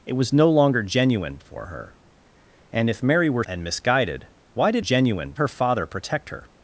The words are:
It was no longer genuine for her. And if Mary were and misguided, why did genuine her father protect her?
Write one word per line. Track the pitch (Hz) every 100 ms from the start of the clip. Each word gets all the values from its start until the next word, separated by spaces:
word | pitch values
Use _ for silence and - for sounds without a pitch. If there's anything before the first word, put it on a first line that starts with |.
It | -
was | 127 123
no | 143 160
longer | 156 143 123
genuine | 101 127 131 113 78 69
for | - - -
her. | - - - _ _ _ _ _ _ -
And | 117 113
if | 113
Mary | 127 165 160
were | 120 113
and | 90
misguided, | 85 - - 131 104 65 - _ _
why | - 180
did | 233
genuine | - 127 127 92 71 73
her | 143
father | - 123 120 82
protect | 98 - 151 -
her? | - - _